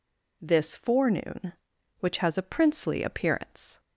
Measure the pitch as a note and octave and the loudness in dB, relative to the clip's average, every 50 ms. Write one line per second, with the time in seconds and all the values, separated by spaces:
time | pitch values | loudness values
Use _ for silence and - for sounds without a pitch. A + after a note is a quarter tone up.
0 | _ _ _ _ _ _ _ _ F3 D3+ E3+ D#3+ D3+ - - - _ - A#3+ C4 | _ _ _ _ _ _ _ _ 0 2 2 2 4 0 -6 -4 _ 2 2 4
1 | C4+ B3 G3+ - - - - - - F3 - _ _ _ _ _ _ _ _ _ | 4 2 2 0 -2 -6 -10 -8 -10 -10 -12 _ _ _ _ _ _ _ _ _
2 | - F3+ - - F#3+ E3+ D#3+ F#3+ F#3 _ - - D#4+ D4+ D4+ - - - D3 - | -4 -4 -2 0 0 0 0 -2 -6 _ 2 4 4 4 4 0 -4 -2 -2 -2
3 | - - - - - E3 D3 - - _ _ - - - - _ _ _ _ | -4 -4 -4 -2 0 0 0 0 -4 _ _ -14 -14 -12 -14 _ _ _ _